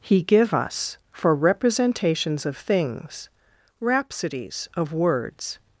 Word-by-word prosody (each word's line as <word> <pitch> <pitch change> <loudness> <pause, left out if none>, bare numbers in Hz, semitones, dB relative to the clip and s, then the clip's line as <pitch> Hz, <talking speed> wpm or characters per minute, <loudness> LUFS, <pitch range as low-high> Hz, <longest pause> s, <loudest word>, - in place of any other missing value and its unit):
He 195 -5 +3
give 215 +6 +5
us, - - -2
for 165 -3 +2
representations 175 - +1
of 145 -3 -4
things, 165 - -3 0.5
rhapsodies 230 - -2
of 165 -3 -2
words. 165 -7 -2
170 Hz, 105 wpm, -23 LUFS, 155-220 Hz, 0.5 s, give